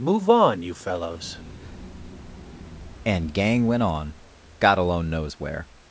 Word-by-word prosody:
Move 195 - +3
on, 215 - +5
you 90 0 -8
fellows!" 85 -1 -8 1.7
And 90 -8 -1
gang 115 +7 +2
went 120 0 +1
on, 75 -6 -3 0.4
God 100 -1 +6
alone 85 -2 -1
knows 80 -2 -6
where. - - -8
90 Hz, 120 wpm, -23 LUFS, 80-115 Hz, 1.7 s, God